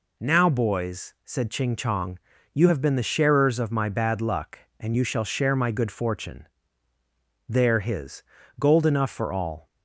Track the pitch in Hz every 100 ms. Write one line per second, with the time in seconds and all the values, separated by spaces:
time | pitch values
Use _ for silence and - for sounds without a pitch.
0 | _ _ 120 165 180 123 113 95 90 90
1 | - _ - - 113 - 127 113 123 98
2 | 90 90 _ _ _ 135 175 151 143 131
3 | 113 - 151 143 135 117 113 113 107 101
4 | 113 107 113 87 73 - _ _ 110 117
5 | 123 123 107 - 135 135 120 110 113 -
6 | 117 107 - 65 73 _ _ _ _ _
7 | _ _ _ _ - 120 123 113 98 92
8 | 67 - _ - - - 143 160 156 143
9 | 135 - 90 95 85 78 _ _